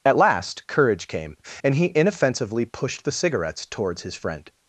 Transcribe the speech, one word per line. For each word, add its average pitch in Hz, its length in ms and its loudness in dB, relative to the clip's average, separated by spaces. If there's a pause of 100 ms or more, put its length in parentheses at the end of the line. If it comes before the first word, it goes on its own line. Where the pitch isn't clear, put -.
At 135 140 6
last 143 480 2
courage 117 420 2
came, 78 300 -8 (240)
and 139 140 2
he 170 180 2
inoffensively 123 680 2
pushed - 400 -6
the 143 80 -2
cigarettes 95 540 -2
towards 90 360 -4
his 92 140 -12
friend. 80 340 -8 (180)